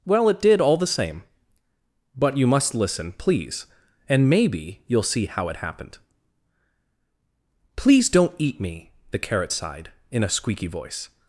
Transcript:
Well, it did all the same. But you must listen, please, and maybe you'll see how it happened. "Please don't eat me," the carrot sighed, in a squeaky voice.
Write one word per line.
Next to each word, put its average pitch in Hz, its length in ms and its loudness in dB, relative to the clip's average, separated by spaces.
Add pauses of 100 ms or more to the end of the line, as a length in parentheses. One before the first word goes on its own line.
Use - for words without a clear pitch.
Well, 220 240 2
it 208 120 0
did 208 180 6
all 151 180 4
the 175 100 -2
same. 82 360 -4 (920)
But 135 220 0
you 131 100 4
must 135 280 2
listen, 92 380 -4
please, 90 540 -2 (420)
and 135 200 4
maybe 107 580 0
you'll 117 160 2
see 104 240 -2
how 92 220 -6
it 80 80 -8
happened. - 420 -12 (1800)
"Please 262 340 4
don't 180 280 2
eat 147 220 -2
me," 82 320 -8 (200)
the 101 80 -4
carrot - 340 -4
sighed, 80 400 -10 (180)
in 113 140 0
a 92 60 -2
squeaky - 360 -4
voice. - 440 -12 (180)